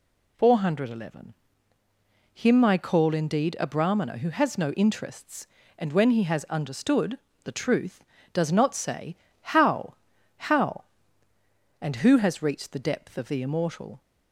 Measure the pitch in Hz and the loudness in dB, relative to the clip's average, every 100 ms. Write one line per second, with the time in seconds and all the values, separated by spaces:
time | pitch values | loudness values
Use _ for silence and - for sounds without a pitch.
0 | _ _ _ _ 233 240 190 147 127 117 | _ _ _ _ 4 4 2 -2 -8 -10
1 | 104 - - - _ _ _ _ _ _ | -14 -16 -20 -20 _ _ _ _ _ _
2 | _ _ _ - 233 247 233 185 - 175 | _ _ _ 0 4 6 4 2 2 2
3 | 156 156 156 151 160 - 143 147 170 208 | 2 0 -2 -2 -2 -4 -4 -2 0 0
4 | 143 - 160 151 277 - 147 165 214 - | -4 -6 -6 -2 -2 0 -4 2 0 0
5 | - - _ - - _ _ - 156 160 | -12 -16 _ -20 -20 _ _ -10 -2 2
6 | 240 226 170 160 - 151 135 135 - 285 | 4 2 0 -2 -2 -6 -6 -6 0 0
7 | 180 262 _ _ - - - 208 185 _ | 0 -6 _ _ -12 -8 0 0 -2 _
8 | _ _ _ - 151 185 269 - - - | _ _ _ -2 2 2 2 0 -8 -8
9 | - - _ _ - 320 262 123 - _ | -12 -16 _ _ 0 2 4 0 -8 _
10 | _ _ _ _ - 302 202 - _ _ | _ _ _ _ -2 0 0 -4 _ _
11 | _ _ _ _ _ _ _ _ 151 120 | _ _ _ _ _ _ _ _ -8 2
12 | 196 269 202 - 151 139 - 139 139 - | 4 6 4 0 -4 -4 -10 -6 -4 -6
13 | - - 117 139 131 160 170 - 104 120 | -8 -12 -6 -6 -4 -4 -4 -6 -16 -18
14 | _ _ _ | _ _ _